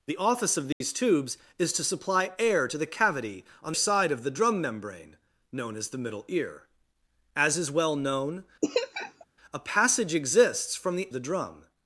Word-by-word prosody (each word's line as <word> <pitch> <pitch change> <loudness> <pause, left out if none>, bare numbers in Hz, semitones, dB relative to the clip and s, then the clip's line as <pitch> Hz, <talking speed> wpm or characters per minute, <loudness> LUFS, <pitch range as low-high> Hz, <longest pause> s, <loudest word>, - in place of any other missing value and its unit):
The 150 - -4
office 215 -1 +2
of 150 -5 -3
these 150 - -3
tubes 140 - +1 0.2
is 170 -2 +2
to 170 -1 0
supply 185 +1 +1
air 230 -1 +3
to 155 - -5
the 160 - -2
cavity 125 - 0 0.2
on 160 +1 -7
side 195 -3 +3
of 130 -4 -3
the 140 - -2
drum 225 - +2
membrane, 100 - -8 0.4
known 120 -4 -7
as 110 0 -5
the 130 - -10
middle 115 -4 -8
ear. - - -4 0.7
As 150 +3 +4
is 165 -5 -2
well 160 -1 +1
known, 140 +6 -3 1.1
a - - -7
passage 235 -8 +3
exists - - +4
from 180 -1 -3
the 190 - -4
the 130 - -7
drum. 125 - -6
160 Hz, 170 wpm, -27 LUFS, 130-190 Hz, 1.1 s, As